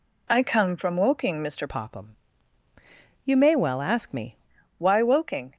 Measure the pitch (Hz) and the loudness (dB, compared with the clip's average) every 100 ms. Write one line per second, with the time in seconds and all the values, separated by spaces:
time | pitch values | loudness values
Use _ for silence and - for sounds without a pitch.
0 | _ _ _ 240 254 226 190 175 180 175 | _ _ _ 0 2 2 0 0 -2 0
1 | 214 294 214 156 151 - 143 127 110 104 | 0 0 -2 -2 -4 -6 -6 -6 -8 -14
2 | 107 104 _ _ _ _ _ _ _ - | -18 -20 _ _ _ _ _ _ _ -20
3 | _ _ - 269 285 320 151 127 143 233 | _ _ 0 4 4 4 0 -2 -2 -4
4 | - 131 113 _ _ _ _ _ 180 208 | -4 -8 -10 _ _ _ _ _ 2 2
5 | 233 285 320 147 127 | 4 2 0 -10 -10